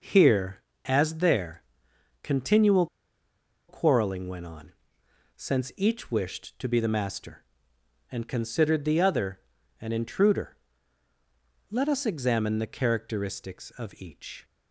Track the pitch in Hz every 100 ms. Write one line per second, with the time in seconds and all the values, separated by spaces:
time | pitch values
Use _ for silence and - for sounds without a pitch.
0 | - 196 151 104 95 98 _ _ - 135
1 | 151 160 180 117 85 82 _ _ _ _
2 | _ _ - 139 131 214 214 190 170 _
3 | _ _ _ _ _ _ _ - 160 127
4 | 104 95 92 92 85 80 80 _ _ _
5 | _ _ _ _ - 131 127 - 202 233
6 | - 110 92 - - _ 120 117 110 110
7 | 98 - - - _ _ _ _ _ _
8 | _ 123 113 123 113 - 151 156 147 160
9 | 190 143 98 95 _ _ _ _ 113 113
10 | 113 - 208 165 90 _ _ _ _ _
11 | _ _ _ _ _ _ _ 226 277 277
12 | 240 160 127 117 107 110 110 - 123 113
13 | - 107 98 - 95 - - - 110 -
14 | 85 - - - _ _ _